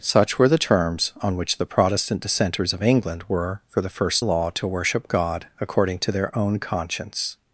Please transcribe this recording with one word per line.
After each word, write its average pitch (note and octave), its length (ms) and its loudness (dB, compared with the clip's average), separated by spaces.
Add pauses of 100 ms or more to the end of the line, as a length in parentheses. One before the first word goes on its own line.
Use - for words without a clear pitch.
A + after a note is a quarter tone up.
Such - 360 2
were C3 100 6
the D#3+ 80 4
terms E2+ 640 0
on F#2+ 160 0
which F2 220 -4
the F#2 60 0
Protestant G2 560 0
dissenters G2+ 520 -2
of - 80 -6
England G#2 460 2
were, F#2 400 -2
for - 140 0
the F#2 140 -8
first G2 300 0
law E2+ 380 0
to - 100 -4
worship F#2 420 -4
God E2+ 380 -2 (140)
according F#2+ 400 0
to - 120 -2
their G2 240 -2
own G#2 220 0
conscience. - 800 -6 (160)